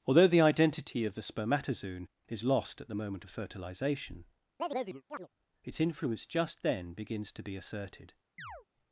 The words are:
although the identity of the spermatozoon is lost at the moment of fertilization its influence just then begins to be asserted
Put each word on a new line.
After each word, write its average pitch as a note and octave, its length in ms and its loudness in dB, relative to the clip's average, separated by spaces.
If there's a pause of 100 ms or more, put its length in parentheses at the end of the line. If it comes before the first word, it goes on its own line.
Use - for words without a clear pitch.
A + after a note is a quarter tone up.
although D#3+ 220 10
the E3+ 140 8
identity D3+ 640 4
of G#2 100 -2
the A2+ 60 -6
spermatozoon G#2+ 840 -2 (220)
is A2 160 -6
lost B2+ 340 0
at - 80 -14
the A2 80 -8
moment G2+ 300 -6
of - 80 -18
fertilization F#2+ 960 -6 (1400)
its - 160 -8
influence D#3 460 0
just - 360 -2
then F2+ 320 -2
begins G#2+ 400 -6
to G2 100 -12
be G2 120 -6
asserted G2 580 -10 (800)